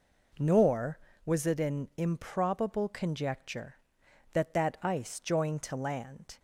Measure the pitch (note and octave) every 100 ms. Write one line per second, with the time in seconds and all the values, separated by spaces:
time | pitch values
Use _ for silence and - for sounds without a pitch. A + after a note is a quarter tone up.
0 | _ _ _ - D3+ G3 F#3 A2+ B2+ D#3
1 | - _ - D#3+ D#3+ D#3+ D3+ C#3+ C3+ -
2 | E3+ E3 - - F3+ G3 A3 G#3 G#3 -
3 | F3 C#3+ C#3 C3 - A#2+ A#2+ - _ _
4 | _ _ _ E3 D#3 E3+ D#3 - F#3 F3
5 | A#2 - - E3 D#3 D3+ - C3 C#3 C#3
6 | B2+ C#3 - -